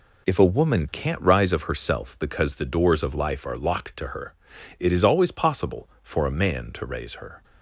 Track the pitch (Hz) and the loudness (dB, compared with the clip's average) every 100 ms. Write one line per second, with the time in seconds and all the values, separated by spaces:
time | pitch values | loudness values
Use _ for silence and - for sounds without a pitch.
0 | _ _ - 95 95 107 160 107 73 - | _ _ -2 6 6 6 2 2 0 -4
1 | - 82 - 98 95 85 - - - 71 | -6 0 4 4 4 0 -2 -4 -2 -2
2 | - - 73 - 76 - 69 82 87 78 | -4 -8 -6 0 -2 -2 -4 2 2 2
3 | 71 69 76 65 69 60 76 87 - - | 0 -2 -4 -4 -8 -4 -2 -2 -6 -10
4 | 73 - - _ _ - - - 90 90 | -10 -10 -14 _ _ -20 -20 -2 0 4
5 | 101 160 180 - 160 143 65 57 - _ | 4 4 2 2 0 0 -6 -8 -14 _
6 | - - 71 71 98 65 58 - 60 62 | -6 -2 0 0 0 -2 -8 -10 -8 -8
7 | 58 - - - _ _ | -8 -12 -12 -18 _ _